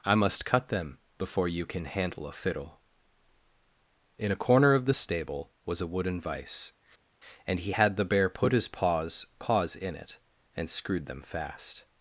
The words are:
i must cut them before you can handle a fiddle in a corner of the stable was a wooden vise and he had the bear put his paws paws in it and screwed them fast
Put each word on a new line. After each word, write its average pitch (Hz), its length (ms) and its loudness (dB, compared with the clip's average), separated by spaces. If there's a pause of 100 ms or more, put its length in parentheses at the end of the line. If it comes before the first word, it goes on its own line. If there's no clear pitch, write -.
i 101 120 4
must 101 300 4
cut - 240 2
them 82 280 -4 (220)
before 92 280 0
you 85 200 -2
can 85 180 -6
handle 90 400 -4
a 73 60 -8
fiddle 80 480 -6 (1400)
in 104 140 0
a 95 100 -2
corner 139 320 6
of 131 140 2
the 135 80 2
stable 73 580 -2 (140)
was 87 160 -2
a 87 60 -2
wooden 90 340 -2
vise - 500 -4 (760)
and 90 120 0
he 92 140 -4
had 101 260 4
the 101 80 2
bear 98 240 2
put - 240 0
his 120 160 2
paws 82 580 0 (140)
paws 95 340 2
in 92 220 -6
it - 240 -14 (360)
and 82 140 -4
screwed 85 360 0
them 67 160 -10
fast - 640 -8 (160)